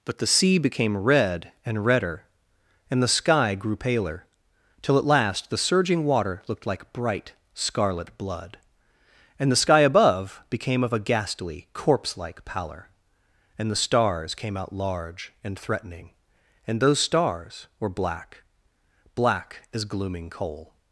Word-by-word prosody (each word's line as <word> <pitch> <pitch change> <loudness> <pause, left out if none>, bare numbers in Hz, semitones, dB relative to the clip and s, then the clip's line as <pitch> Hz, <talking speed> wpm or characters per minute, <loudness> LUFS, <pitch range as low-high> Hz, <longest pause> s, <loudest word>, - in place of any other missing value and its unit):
But - - -7
the - - -3
sea 190 0 +7
became 120 - 0
red 100 - +2
and 110 -3 -4
redder, 105 -10 +1 0.6
and 125 -2 +1
the 120 - +5
sky 150 - +3
grew 105 +2 -4
paler, 115 -3 -3 0.6
till 140 - +3
at 140 - +1
last 140 -10 +2
the 110 - -1
surging 180 -3 +2
water 105 -11 0
looked - - -8
like - - -6
bright, 115 -7 -5 0.2
scarlet 90 -4 -2
blood, 95 -4 -9 0.8
and 135 -1 +2
the 125 - +6
sky 155 -1 +7
above 95 -9 +4
became 125 +1 -1
of 125 - -2
a 115 - 0
ghastly 100 -7 -3
corpse - - 0
like - - -12
pallor, - - -9 0.7
and 110 0 -3
the 105 - -3
stars 95 -7 +1
came 105 -3 -8
out 95 0 -8
large 95 -3 -7
and 100 -3 -9
threatening; 85 -1 -8 0.5
and 110 +1 -4
those 140 +2 +5
stars 140 - 0
were - - -3
black - - -7 0.7
black - - -1
as 110 -2 -3
glooming 95 -5 -7
coal. 80 +1 -10
110 Hz, 145 wpm, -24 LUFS, 95-130 Hz, 0.8 s, sea